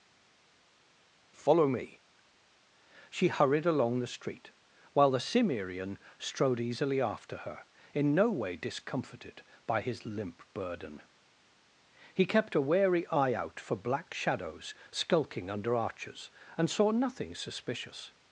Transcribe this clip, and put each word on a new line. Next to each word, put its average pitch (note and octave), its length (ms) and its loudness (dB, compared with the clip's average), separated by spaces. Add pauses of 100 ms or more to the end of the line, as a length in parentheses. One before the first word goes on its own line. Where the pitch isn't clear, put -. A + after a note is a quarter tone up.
(1300)
'Follow D#3 320 4
me!' A#2+ 340 -4 (1080)
She - 160 0
hurried D3 400 4
along B2 320 2
the B2 80 -4
street, - 460 -12 (400)
while C#3+ 180 6
the B2+ 80 2
Cimmerian G2+ 800 0 (180)
strode B2+ 440 0
easily C3 400 -2
after - 380 -4
her, - 280 -12 (260)
in D3 220 2
no G#3+ 160 4
way G#2 240 -2
discomforted - 880 -8 (220)
by A2+ 160 0
his A2 240 -6
limp G#2 380 -8 (100)
burden. D#2+ 500 -8 (1120)
He F#3+ 120 4
kept G#3+ 280 2
a D#3+ 60 6
wary F3 460 2
eye C#3 260 2
out F2 260 -4
for - 160 -4
black B2+ 380 -4
shadows F#2 600 -4 (160)
skulking B2+ 580 0
under G#2 260 -2
arches, - 540 -4 (280)
and E3 120 2
saw G#3+ 220 4
nothing A3+ 440 -2
suspicious. - 800 -10 (180)